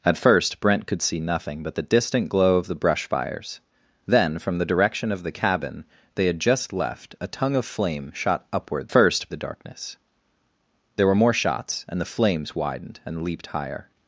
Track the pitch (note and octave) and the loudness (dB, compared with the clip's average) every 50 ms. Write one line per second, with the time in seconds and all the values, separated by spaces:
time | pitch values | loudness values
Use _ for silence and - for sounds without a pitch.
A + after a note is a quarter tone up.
0 | _ F2 D#2 - - C3 A2 F2 - - - _ - G#2 G2+ - - - G2+ E2+ | _ 2 0 6 6 6 6 6 4 0 -6 _ 2 2 2 2 0 -4 -4 -4
1 | - - E2+ E2 D#2+ E2+ E2+ E2 - E2 D2+ D#2 D#2+ D#2+ - - - _ - A#2 | -4 -4 -4 -4 -2 -2 -2 -2 -4 -6 -8 -6 -8 -6 -6 -6 0 _ 4 4
2 | A#2 - - B2+ G2 - - F#2+ F#2 F#2 F#2 F2+ F2 F2+ F2+ D#2 - E2+ D2+ - | 4 2 -2 -2 -2 0 2 4 6 6 6 4 2 0 -6 0 2 0 2 0
3 | - - - C2 B1+ - - - - - - - _ _ _ _ _ _ _ _ | -2 -4 -2 -2 -2 -4 -6 -8 -10 -14 -16 -16 _ _ _ _ _ _ _ _
4 | _ - A2+ A#2+ F#2 D#2 D#2 E2+ - G2 F2+ F2 F2 E2 F2+ F2 G2 A2 - - | _ 4 4 4 4 4 -2 -4 -4 -2 -2 -2 0 2 4 4 4 2 2 -2
5 | - A2 G2+ F#2 F2 E2 - - - G2+ F#2 E2+ C#2 C2 - D2+ - _ _ _ | -4 -4 -4 -4 -6 -8 -4 0 0 0 0 0 -2 -8 -10 -12 -16 _ _ _
6 | _ _ _ - F#2+ F2+ F2 E2+ - A#2+ C3 B2+ - - G2 F#2 D#2 A#1 - - | _ _ _ 0 0 0 0 2 2 2 2 2 -2 -6 -4 -4 -4 -4 -4 -10
7 | - _ - _ - - - - C3+ C3+ C#3 C3 A#2 - - - G2+ F2 D#2 D2 | -16 _ -12 _ -10 -10 -4 -4 -2 0 0 -2 -2 -4 -4 -2 -2 -2 -2 -6
8 | C#2 C#2 - - - G2+ F2 - _ _ - F#2 - - - C#2+ C2 - - B2+ | -8 -12 -10 -4 -2 0 -2 -2 _ _ -6 -6 -4 -4 -6 -6 -6 -2 0 2
9 | G#2+ F2+ - - - _ E2+ D2+ - - - _ _ - - - - - - _ | 2 2 2 -2 -8 _ -10 -10 -10 -12 -12 _ _ -20 -16 -16 -16 -16 -16 _
10 | _ _ _ _ _ _ _ _ _ _ _ _ _ _ _ _ _ _ _ - | _ _ _ _ _ _ _ _ _ _ _ _ _ _ _ _ _ _ _ 2
11 | G2 F#2+ G2 G2+ A2+ A#2+ A2+ - - F2+ C2 A1+ - - - - - - - F2+ | 4 4 6 6 4 4 4 2 0 -2 -2 -2 -6 -8 -10 -10 -10 -8 -6 -6
12 | E2+ - - - A#2 G#2 F2+ D#2 D2 - - E2 D2+ D2 C2 C2+ - - - - | -6 -4 0 2 2 2 2 0 -4 -6 -4 -4 -4 -2 -4 -6 -10 -14 -16 -14
13 | _ - E2 D#2+ E2 F2 E2 D2+ - - - D#2+ C#2+ C2+ C#2 - - _ _ _ | _ -10 -6 -4 -4 -4 -6 -6 -10 -8 -6 -6 -6 -6 -8 -10 -12 _ _ _
14 | _ | _